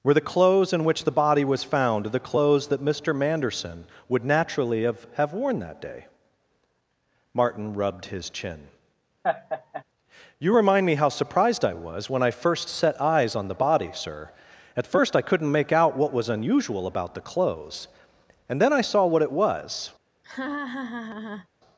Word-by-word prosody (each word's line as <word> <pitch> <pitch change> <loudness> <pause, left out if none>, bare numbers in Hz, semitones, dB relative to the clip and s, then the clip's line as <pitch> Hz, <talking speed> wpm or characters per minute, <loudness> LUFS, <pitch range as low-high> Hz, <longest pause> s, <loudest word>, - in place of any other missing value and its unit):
Were 145 - +5
the 155 - +5
clothes 185 +3 +4
in 170 -3 +1
which 160 -1 +1
the 155 - +1
body 150 -2 +3
was 135 -2 0
found 120 -8 0
the 130 +4 -2
clothes 145 +1 +2
that 140 -1 -1
Mister 150 +2 -1
Manderson 130 - -3 0.2
would 125 -1 0
naturally 140 -6 +1
have 120 0 -2
have 145 0 0
worn 245 +3 -2
that - - -12
day?" - - -14 1.3
Martin 105 -4 -1
rubbed 100 -3 -4
his 90 -3 -9
chin. 80 -7 -10 1.7
"You 195 - +3
remind 195 -4 +5
me 160 -3 +3
how 145 -1 +3
surprised 235 - +1
I 95 - -1
was 85 +6 -10
when 130 -1 -2
I 125 - +4
first 170 +5 -1
set 165 -5 0
eyes 150 -7 +3
on 105 -4 -4
the 95 - -7
body, - - +2
sir. 75 0 -9 0.5
At - - -3
first - - +2
I - - +5
couldn't 155 -6 0
make 150 0 +1
out 160 -4 +5
what 145 -1 +1
was 120 -1 -1
unusual 225 - -1
about - - -6
the - - -10
clothes, - - -4 0.6
and - - -3
then - - +6
I 280 -4 +4
saw 200 -3 +3
what 160 -2 +3
it - - -3
was. 215 +2 -1
145 Hz, 165 wpm, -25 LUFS, 115-165 Hz, 1.7 s, then